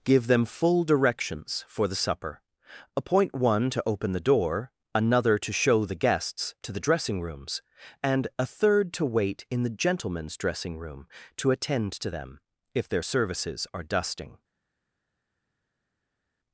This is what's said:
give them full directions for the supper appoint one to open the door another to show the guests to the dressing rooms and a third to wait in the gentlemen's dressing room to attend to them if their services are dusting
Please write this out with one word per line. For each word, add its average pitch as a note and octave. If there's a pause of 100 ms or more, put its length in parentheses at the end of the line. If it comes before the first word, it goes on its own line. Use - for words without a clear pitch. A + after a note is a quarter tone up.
give C3
them A#2
full F3
directions C3
for G#2+
the F#2
supper D#2+ (560)
appoint F#3
one A#2+
to B2+
open G#2
the F2+
door G#2+ (240)
another A2+
to G#2
show A2
the F2+
guests -
to -
the G2
dressing A#2+
rooms D#2+ (400)
and C3+ (120)
a C3
third G#3
to E3
wait A2
in B2
the A#2
gentlemen's F#2
dressing E2+
room D2 (280)
to C3+
attend B2
to -
them C#2+ (340)
if A#2
their F2
services F2+
are F2
dusting E2 (2250)